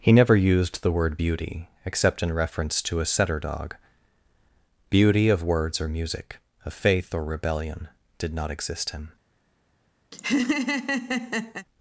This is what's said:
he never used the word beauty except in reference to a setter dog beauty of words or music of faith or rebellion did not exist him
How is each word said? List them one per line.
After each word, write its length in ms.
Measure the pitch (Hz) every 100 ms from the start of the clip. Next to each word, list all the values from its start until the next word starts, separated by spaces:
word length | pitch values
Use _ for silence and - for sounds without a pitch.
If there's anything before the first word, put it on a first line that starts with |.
he 100 | -
never 240 | 117 120
used 460 | 107 95 92 90 -
the 100 | 92
word 280 | 85 82 76
beauty 520 | 82 80 - 82 82 _
except 380 | 95 - 95 -
in 80 | 85
reference 480 | 82 80 - 80 -
to 180 | - 82
a 40 |
setter 340 | 78 - 92 78
dog 360 | 76 71 76 - _ _ _ _ _ _ _ _ _ _ _
beauty 400 | 98 104 104 110
of 140 | 98
words 380 | 85 82 80 -
or 80 | 80
music 500 | 80 82 - - - _ _
of 80 | 85
faith 400 | - 104 92 87
or 100 | 85
rebellion 640 | 78 78 82 78 78 76 - _ _ _
did 160 | 82
not 160 | 80 76
exist 420 | 76 - - -
him 200 | 78 76 _ _ _ _ _ _ _ _ _ _ - - 269 247 294 254 285 269 277 - 254 240 226 226 - - _